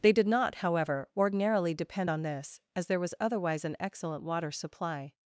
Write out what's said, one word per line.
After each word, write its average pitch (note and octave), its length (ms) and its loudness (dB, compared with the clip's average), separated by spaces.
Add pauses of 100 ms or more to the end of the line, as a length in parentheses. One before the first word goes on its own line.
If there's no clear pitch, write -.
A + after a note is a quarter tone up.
They G#3+ 100 8
did G#3 160 4
not, A#3+ 280 2
however, D#3 600 0
ordinarily G3 580 2
depend E3+ 360 -2
on D#3 140 0
this, D3 400 -6 (140)
as F3 100 -4
there F#3 140 0
was F3 200 -2
otherwise F3+ 440 0
an D#3 160 -4
excellent E3 420 -6
water E3 300 -2
supply. D3+ 640 -8 (180)